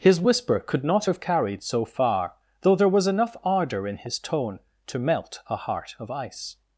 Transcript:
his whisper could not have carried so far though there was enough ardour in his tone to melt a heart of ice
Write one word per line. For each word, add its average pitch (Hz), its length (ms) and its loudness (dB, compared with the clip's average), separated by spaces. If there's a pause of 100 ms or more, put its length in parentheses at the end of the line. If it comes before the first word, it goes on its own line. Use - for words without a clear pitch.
his 180 180 6
whisper 180 400 2
could - 240 -4
not 180 220 2
have 180 160 0
carried 117 420 -2
so 117 240 -2
far 101 500 -2 (260)
though 190 160 4
there 196 100 4
was 190 220 4
enough 220 340 0
ardour 160 420 0
in 101 120 -4
his - 200 -8
tone 120 440 -4 (260)
to - 100 -8
melt 127 440 -2 (100)
a 110 60 -2
heart - 420 -6
of 107 100 -12
ice 127 460 -10 (220)